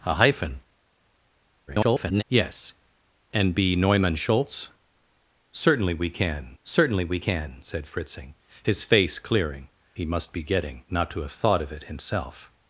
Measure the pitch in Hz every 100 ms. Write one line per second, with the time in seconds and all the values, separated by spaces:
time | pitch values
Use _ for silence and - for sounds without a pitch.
0 | - 80 127 143 80 64 _ _ _ _
1 | _ _ _ _ _ _ - 71 113 120
2 | 101 98 - 123 90 - - - _ _
3 | _ _ _ 110 95 90 95 90 95 101
4 | 95 80 - 113 147 - - _ _ _
5 | _ _ _ _ _ - 170 139 92 80
6 | 87 - 92 73 62 - - - 147 98
7 | 87 90 - 85 76 65 - 80 73 -
8 | 78 - 69 - _ - - 98 - 110
9 | 87 - - 113 78 69 67 _ _ -
10 | 80 82 - - 78 95 73 65 _ 87
11 | 82 90 71 - 113 92 76 78 - 76
12 | - 101 62 - - _